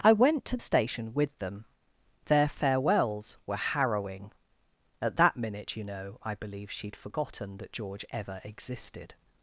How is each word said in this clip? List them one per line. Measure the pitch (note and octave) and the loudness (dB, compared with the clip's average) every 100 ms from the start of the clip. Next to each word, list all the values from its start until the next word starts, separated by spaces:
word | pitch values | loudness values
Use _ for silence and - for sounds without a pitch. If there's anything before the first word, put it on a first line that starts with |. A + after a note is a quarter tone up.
I | A3 | 8
went | G#3+ C4 D#4+ | 8 6 4
to | - B3 | 0 0
station | - D3 A#2 - A2+ | 2 2 2 -4 -4
with | B2+ D3 _ | 0 -2 _
them: | F#2+ G2+ - _ _ _ _ _ - | -8 -8 -14 _ _ _ _ _ 2
their | D3 D3 | 4 4
farewells | - C#3+ C3 C#3+ G3+ A#2+ G#2 - - - | 2 2 4 4 4 2 -2 -8 -10 -6
were | G2+ | -4
harrowing. | - D3 C3 G#2 G2 F#2+ G2+ _ _ _ _ _ _ _ | -2 2 2 2 -2 -10 -14 _ _ _ _ _ _ _
At | A2+ - | -2 4
that | F3 B2 | 2 4
minute, | A2+ G2+ - A#2 | -6 -4 -8 -8
you | |
know, | G2+ G2 G2 G#2 | -6 -8 -10 -8
I | A2 | -8
believe | G#2 G#2 G2+ G2+ | -6 -6 -8 -8
she'd | - G#2 - | -8 -10 -10
forgotten | - D#3 C#3+ - G2 G2 | -8 -4 -4 -6 -8 -8
that | - | -10
George | - G2+ G2 - | -8 -8 -8 -8
ever | A#2 A2 F#2+ | -8 -6 -10
existed!" | G#2+ G#2 - B2 - - - - _ _ | -10 -10 -8 -4 -4 -4 -14 -18 _ _